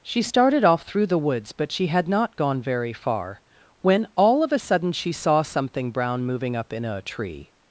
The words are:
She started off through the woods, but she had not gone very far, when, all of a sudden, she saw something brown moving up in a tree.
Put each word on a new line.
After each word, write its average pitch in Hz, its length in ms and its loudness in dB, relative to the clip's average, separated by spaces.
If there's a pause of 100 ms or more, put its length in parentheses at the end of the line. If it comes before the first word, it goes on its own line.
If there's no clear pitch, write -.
She - 200 -2
started 262 420 4
off 165 200 6
through 208 240 0
the 175 100 2
woods, 135 340 -2
but 151 200 -4
she 185 160 -2
had 165 200 0
not 202 280 -2
gone 139 260 0
very 120 320 -4
far, 101 480 -4 (400)
when, 196 340 2
all 233 280 4
of 294 80 0
a 285 80 2
sudden, 180 320 0
she 175 200 -4
saw 156 300 2
something 135 500 -4
brown 123 340 -2
moving 123 300 -4
up 113 180 -6
in 117 120 -6
a 104 160 -6
tree. 82 500 -10 (200)